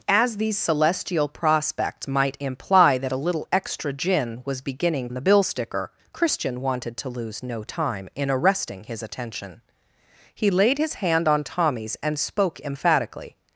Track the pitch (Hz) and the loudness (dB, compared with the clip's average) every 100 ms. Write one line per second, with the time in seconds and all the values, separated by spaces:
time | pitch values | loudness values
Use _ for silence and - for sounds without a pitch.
0 | - 202 240 214 220 208 - 151 156 190 | 2 2 2 0 -2 -2 -2 2 2 2
1 | - 170 147 - 160 156 147 - 85 - | -2 -2 -2 0 2 2 0 -2 -4 -4
2 | - 135 135 - 139 131 - 190 165 131 | -4 0 0 -2 -6 -6 4 6 6 6
3 | 131 131 160 170 - 190 - - 147 139 | 2 2 0 -2 0 -2 -2 -6 -6 -2
4 | 175 175 120 117 131 131 135 131 170 147 | 0 0 0 -4 -6 -4 -6 -2 0 0
5 | 123 123 147 202 190 - 117 98 95 _ | -4 -2 4 4 4 -4 -4 -4 -4 _
6 | _ - 330 - 139 123 131 127 120 113 | _ -2 -2 0 -4 -2 -2 -2 -4 -6
7 | 131 123 113 - 127 117 107 - 147 101 | -8 -6 -6 -6 -6 -6 -6 -4 -2 -2
8 | 95 - 139 131 170 196 - 95 107 113 | -8 -4 -2 2 2 0 -6 -10 -8 -8
9 | 110 - 120 - 98 87 _ _ _ _ | -8 -8 -8 -8 -12 -14 _ _ _ _
10 | _ _ _ - 208 180 214 269 311 - | _ _ _ -2 0 4 2 2 -2 -2
11 | 180 165 160 151 143 - 165 120 110 - | 2 2 4 2 0 0 0 0 -6 -4
12 | 151 151 - - 190 - 143 139 175 151 | -4 -2 -4 0 0 -2 -8 0 2 2
13 | 117 - 73 _ _ | 0 -8 -14 _ _